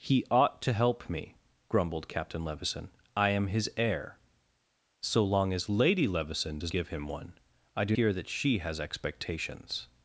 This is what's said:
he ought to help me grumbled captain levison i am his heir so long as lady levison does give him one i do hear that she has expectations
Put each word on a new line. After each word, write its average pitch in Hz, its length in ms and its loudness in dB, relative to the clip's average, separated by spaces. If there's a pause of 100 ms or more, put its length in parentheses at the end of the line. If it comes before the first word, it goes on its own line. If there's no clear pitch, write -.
he 131 280 2
ought 123 320 4
to 127 100 2
help 117 380 2
me - 240 -6 (340)
grumbled 82 380 0
captain 82 360 -6
levison 80 460 -6 (260)
i 101 140 4
am 101 160 2
his 107 320 -2
heir 107 400 -2 (880)
so 113 200 2
long 98 300 2
as 90 160 -2
lady 139 380 4
levison 80 520 -2
does 82 140 -4
give 87 180 -2
him 73 180 -6
one - 320 -8 (380)
i 104 80 0
do 104 120 2
hear 110 160 4
that 92 160 -4
she 127 300 0
has 80 200 -4
expectations - 1080 -6 (160)